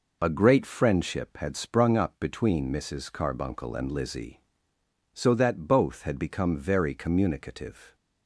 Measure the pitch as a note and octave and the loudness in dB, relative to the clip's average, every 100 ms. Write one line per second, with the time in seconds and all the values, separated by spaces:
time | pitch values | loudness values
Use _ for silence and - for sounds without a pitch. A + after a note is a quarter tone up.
0 | _ _ E2+ D#2+ G#2+ C3+ - - B2 F#2 | _ _ -2 6 6 6 2 0 4 4
1 | - - - - D2+ C#2+ - A2+ A#2+ A2+ | 0 -6 -8 -8 -8 -8 -2 2 4 4
2 | F2 _ D2+ - A2+ E2 C2+ C#2+ - C#2+ | 0 _ -8 0 0 2 0 -4 -6 -10
3 | - - D2+ B1+ C2+ B1 B1 A#1 C2+ C#2+ | -10 -4 -4 -4 -6 -6 -8 -6 -4 -4
4 | B1 - A#1 - _ _ _ _ _ _ | -6 -8 -12 -16 _ _ _ _ _ _
5 | _ - B2+ A#2 B2 G#2+ D#2 C3+ D#2 - | _ 0 2 4 2 0 2 2 2 -2
6 | - C#2 E2 - F2+ D2+ C#2+ G2 D#2 C#2 | -8 -6 -6 0 0 0 0 0 0 -4
7 | E2 F2 G2 C#2 - - - - - _ | -2 0 0 -2 -10 -12 -14 -14 -20 _
8 | _ _ | _ _